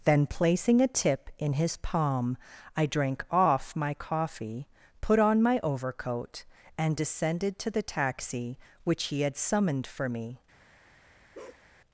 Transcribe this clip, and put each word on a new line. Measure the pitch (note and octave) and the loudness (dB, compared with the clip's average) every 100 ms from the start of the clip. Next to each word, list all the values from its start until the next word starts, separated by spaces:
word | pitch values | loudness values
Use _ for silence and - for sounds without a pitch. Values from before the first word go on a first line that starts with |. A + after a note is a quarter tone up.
Then, | - D3 | 4 4
placing | C#3+ - E3+ F3+ - A#3+ | 2 2 2 2 4 4
a | C4 | 4
tip | - E3 C3+ - - | 2 0 0 -6 -6
in | D3 | -2
his | C#3 E3 - | 0 -2 -2
palm, | - E3+ D3 C3 A#2+ B2+ - - - | -2 0 2 0 -2 -4 -10 -20 -10
I | - | -2
drank | D#3 D3+ C3+ C3 - | 0 0 0 -2 0
off | F3 F3+ C3+ - | 2 4 2 -2
my | D#3+ D3 | -4 -4
coffee, | D3 - D#3+ - - A2 A#2 C#3+ _ - - | -6 -4 -4 -4 -6 -10 -10 -12 _ -20 -10
put | - A3 | 2 4
on | G#3+ A3 | 6 6
my | A#3 B3+ | 4 2
overcoat, | D#3+ C3 B2+ - B2+ A#2+ - - - - - | 0 -2 -4 -6 -6 -6 -8 -16 -18 -20 -16
and | - D#3 D#3 | -4 -2 0
descended | D3+ - D#3+ E3+ G3 F#3+ | -2 -2 -2 0 -2 -4
to | A#3 | -4
the | A3 | -4
taxi | - - C3+ - - B2 A#2+ C3 - _ | -4 -2 -2 -2 -8 -6 -6 -10 -16 _
which | - E3 | -2 -2
he | - C#3+ | -2 -2
had | C#3+ C3+ | -2 -2
summoned | - G#3 F#3+ C#3 | -2 0 2 0
for | B2+ - C3 | -4 -6 -4
me. | A#2 A2+ B2+ _ _ - - - _ _ _ _ - - - _ _ _ | -4 -8 -12 _ _ -20 -20 -20 _ _ _ _ -18 -18 -20 _ _ _